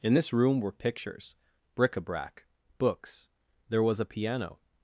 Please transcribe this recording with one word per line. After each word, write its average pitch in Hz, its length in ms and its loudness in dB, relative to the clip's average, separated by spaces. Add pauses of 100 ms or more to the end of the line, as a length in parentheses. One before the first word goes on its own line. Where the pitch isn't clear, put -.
In 110 140 4
this 156 180 2
room 127 280 4
were 101 120 -4
pictures, - 640 -8 (400)
bric 123 200 2
a 92 40 -2
brac, 82 460 -8 (320)
books. - 500 -2 (400)
There 113 140 2
was 110 180 2
a 107 60 -2
piano. 110 520 -6 (260)